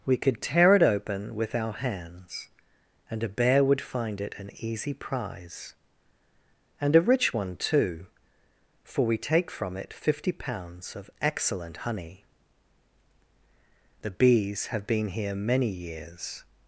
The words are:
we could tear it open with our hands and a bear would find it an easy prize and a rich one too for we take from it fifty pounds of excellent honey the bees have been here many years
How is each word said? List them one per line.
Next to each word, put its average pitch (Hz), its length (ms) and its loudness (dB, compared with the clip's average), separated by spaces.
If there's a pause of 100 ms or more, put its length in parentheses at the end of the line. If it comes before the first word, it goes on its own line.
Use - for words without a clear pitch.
we 127 120 4
could 123 240 0
tear 175 340 6
it 190 60 6
open 107 540 0
with 110 180 -2
our 113 200 -2
hands 90 760 -8 (600)
and 113 120 -4
a 104 80 -2
bear 127 340 4
would 135 180 4
find 110 380 -4
it 101 180 -6
an 101 180 -10
easy 113 380 -6
prize 92 840 -8 (1040)
and 147 160 2
a 165 60 12
rich 240 340 2
one 95 240 -2
too 92 500 0 (720)
for - 240 -2
we 113 120 2
take 170 340 0
from 92 240 -6
it - 180 -8
fifty - 380 0
pounds 90 640 -8
of 98 140 -10 (120)
excellent 90 560 -4
honey 92 500 -6 (1700)
the 104 100 -4
bees 104 560 4
have 104 200 -6
been 107 220 0
here 101 260 -4
many 117 340 2
years 87 760 -8 (220)